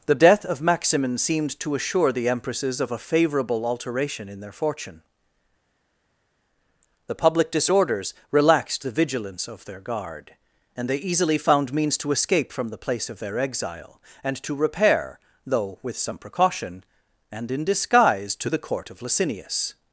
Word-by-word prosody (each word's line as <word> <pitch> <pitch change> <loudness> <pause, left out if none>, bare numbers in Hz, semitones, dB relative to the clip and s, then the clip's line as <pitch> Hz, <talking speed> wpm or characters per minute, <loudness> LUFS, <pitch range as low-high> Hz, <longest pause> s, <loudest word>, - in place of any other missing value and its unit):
The 145 - +5
death 180 +7 +8
of 175 -6 -4
Maximin 155 -7 +2
seemed 155 -4 0
to 150 -2 -3
assure 170 +2 +2
the 125 -1 -3
empresses 125 +1 -2
of 125 - -2
a 120 - -3
favorable 140 -7 0
alteration 120 0 -4
in 100 0 -13
their 105 0 -13
fortune. 140 - -5 2.0
The - - -6
public 165 0 +3
disorders 165 - +2 0.2
relaxed 145 -1 +4
the 130 - -5
vigilance 120 - -2
of 110 -8 -14
their 95 -2 -12
guard, 95 -9 -8 0.4
and 125 0 -5
they 135 +1 0
easily 175 -2 +1
found 145 -2 +3
means 150 -2 +1
to 145 - -3
escape 150 +2 +2
from 125 -3 -5
the 110 - -10
place 120 -4 -4
of 115 - -11
their 105 +3 -5
exile, 130 -3 -5 0.2
and 135 -1 -4
to 145 - -4
repair, 155 - +2 0.3
though 95 -2 -2
with - - -7
some - - -3
precaution, 175 - -1 0.5
and 115 +3 -8
in 135 +4 -3
disguise, 195 - +4
to - - -4
the - - -1
court - - -7
of - - -19
Licinius. - - -1
135 Hz, 160 wpm, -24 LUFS, 115-155 Hz, 2.0 s, death